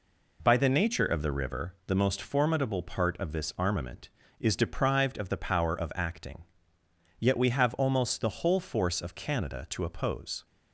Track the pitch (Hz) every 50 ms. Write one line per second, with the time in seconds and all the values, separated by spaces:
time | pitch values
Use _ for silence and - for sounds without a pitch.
0 | _ _ _ _ _ _ _ _ - 117 120 123 139 131 131 147 202 233 233 -
1 | 107 - - 78 73 78 69 69 67 62 65 65 76 90 - _ _ - 95 95
2 | 101 98 95 - - - - 139 147 160 160 151 143 107 107 92 85 - - -
3 | 90 87 87 - 92 78 78 80 76 - - - 90 98 104 85 65 62 62 -
4 | - - _ _ - - _ _ - 113 101 - 117 - - - 143 135 135 135
5 | 135 131 - - 98 90 98 87 - - 95 87 85 82 82 - 85 73 - -
6 | 87 82 82 - - - - - - _ _ _ _ _ _ _ _ _ _ _
7 | _ _ _ - - 123 127 - 127 123 120 139 127 117 - - 135 135 135 131
8 | 123 - - - - 110 - - - 170 185 185 - - - 117 92 87 85 -
9 | 90 87 - - - - 147 127 90 69 69 64 71 - - - 87 78 - -
10 | - 117 69 - - - - - - _ _ _ _ _